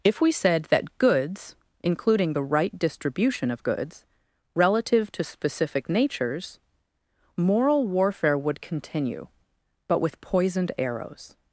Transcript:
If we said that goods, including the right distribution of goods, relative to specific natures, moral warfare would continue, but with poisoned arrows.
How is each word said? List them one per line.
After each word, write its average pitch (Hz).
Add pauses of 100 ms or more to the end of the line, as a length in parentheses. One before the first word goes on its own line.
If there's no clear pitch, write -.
If -
we 330
said 170
that -
goods, 175 (260)
including 175
the 147
right 151
distribution 160
of 120
goods, - (500)
relative 214
to -
specific -
natures, 170 (760)
moral 240
warfare 185
would 143
continue, 143 (600)
but 170
with -
poisoned 185
arrows. - (180)